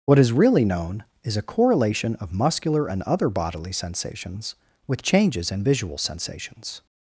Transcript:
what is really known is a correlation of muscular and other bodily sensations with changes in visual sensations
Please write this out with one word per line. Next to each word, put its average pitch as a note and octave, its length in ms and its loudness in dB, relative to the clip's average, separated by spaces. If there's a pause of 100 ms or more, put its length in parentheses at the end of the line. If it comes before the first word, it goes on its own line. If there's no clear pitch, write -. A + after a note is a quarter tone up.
what C#3 120 8
is B2+ 140 6
really E3 340 4
known F2+ 380 -2 (200)
is G#2+ 140 -4
a G#2+ 60 -2
correlation B2 720 0
of E2+ 180 -10
muscular D3+ 540 0
and F#2+ 160 -4
other F#3 260 0
bodily E2 420 -4
sensations - 840 -8 (320)
with C3 160 -4
changes E3+ 480 2
in G2 120 -4
visual A2 380 0
sensations - 840 -10 (240)